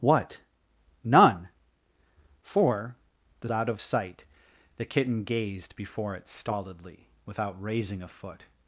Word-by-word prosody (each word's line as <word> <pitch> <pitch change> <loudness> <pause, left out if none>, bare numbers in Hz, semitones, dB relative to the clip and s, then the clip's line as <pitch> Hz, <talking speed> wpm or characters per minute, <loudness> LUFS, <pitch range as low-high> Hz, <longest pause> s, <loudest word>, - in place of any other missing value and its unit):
"What? - - +3 0.7
None?" 90 +1 +8 1.0
For, 115 +4 +1 0.4
the 115 - -8
out 115 +1 0
of 110 -3 -3
sight, 100 -8 -3 0.5
the - - -5
kitten 125 -6 0
gazed 100 -5 -4
before 100 0 -7
it 90 - -13
stolidly, 95 -6 -8 0.2
without 105 -2 -6
raising 105 -3 -4
a 90 - -13
foot. - - -16
105 Hz, 120 wpm, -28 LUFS, 95-115 Hz, 1.0 s, None